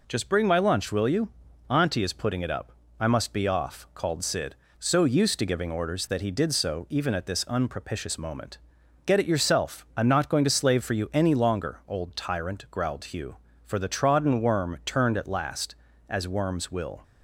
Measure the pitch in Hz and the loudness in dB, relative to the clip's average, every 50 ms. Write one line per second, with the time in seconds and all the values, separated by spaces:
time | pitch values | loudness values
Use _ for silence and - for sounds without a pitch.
0 | - - - 117 - - 196 208 226 202 170 175 190 208 156 104 - - 104 104 | -8 -4 -4 -4 -2 2 2 2 4 4 4 4 4 4 2 2 0 0 0 2
1 | 107 123 160 214 226 - - - - - - - - - 123 156 175 151 - 117 | 2 2 2 0 -2 -4 -6 -20 -20 -20 -20 -20 -4 0 2 4 4 4 2 0
2 | 95 92 - - - 110 92 90 87 80 76 62 - - - _ _ _ - - | -2 -2 -4 -2 -2 -2 -2 -2 -4 -4 -4 -6 -6 -10 -20 _ _ _ -6 -2
3 | 110 113 120 117 - - - 107 98 98 95 87 71 65 - - - _ _ - | 2 2 4 2 2 0 -2 0 0 2 0 0 -2 -4 -10 -16 -20 _ _ -6
4 | - 90 82 82 90 - - 92 73 65 - _ _ _ _ _ - - - 180 | -4 -4 -4 -4 -4 -4 -4 -4 -4 -6 -10 _ _ _ _ _ -4 0 2 4
5 | 175 135 117 170 214 202 - - 110 87 90 82 90 82 82 85 85 80 87 92 | 4 4 4 4 2 2 0 -2 -2 -2 -2 -2 -2 -4 -2 -4 -4 -4 -4 -6
6 | - - 98 87 95 101 90 131 156 160 143 - - 85 76 82 - - - 143 | -4 -4 -4 -4 -2 -4 0 0 0 0 0 -2 -2 -2 -4 -6 -6 -4 -4 -2
7 | 143 143 104 90 - - 90 - - - 120 123 127 123 - - - - 113 101 | 0 0 -2 -2 -2 -4 -4 -4 -4 -2 -2 -2 -2 -2 -4 -10 -6 -6 -8 -6
8 | - 85 - - 80 80 73 65 55 - - - - - _ _ _ _ _ _ | -6 -8 -8 -6 -6 -8 -8 -10 -12 -14 -18 -20 -20 -20 _ _ _ _ _ _
9 | _ - 190 196 180 - 165 143 - - 165 135 85 - - - - _ - - | _ 2 2 2 4 2 0 0 2 2 2 2 2 -2 -8 -20 -20 _ -2 0
10 | 113 123 135 143 147 - - 151 143 139 - - - 131 127 127 - - 117 107 | 2 4 4 4 2 2 2 2 2 2 2 2 4 4 2 2 2 0 -2 -2
11 | 107 - - 147 165 165 151 123 117 117 113 101 85 73 65 - _ - 101 95 | -2 0 2 2 4 4 4 4 4 2 2 0 -2 -6 -8 -12 _ -6 -4 -4
12 | 90 87 - - - - 90 85 82 90 98 95 - - - 95 87 78 73 73 | -4 -6 -8 -10 -6 -4 -4 -4 -4 -6 -6 -8 -12 -8 -4 -2 -2 -2 -4 -6
13 | - - - 87 71 64 - - _ _ _ _ _ - - 101 92 92 - - | -10 -10 -8 -8 -8 -8 -12 -16 _ _ _ _ _ -4 -2 -2 -2 -2 -2 2
14 | - 135 143 151 151 147 131 113 110 117 110 101 90 87 85 - - - - 135 | 2 4 4 4 4 2 2 4 2 2 2 2 0 -2 -6 -6 -8 -4 0 2
15 | 127 120 110 101 - - 95 92 80 67 64 - - - - _ _ _ _ _ | 2 2 2 0 -2 -4 -4 -4 -4 -6 -6 -8 -10 -10 -10 _ _ _ _ _
16 | _ - - 98 87 90 92 104 98 95 92 87 85 - 90 90 82 65 50 - | _ -6 -4 -4 -4 -2 -2 -2 -2 -2 -2 -4 -6 -6 -6 -6 -6 -6 -8 -12
17 | - _ _ _ | -18 _ _ _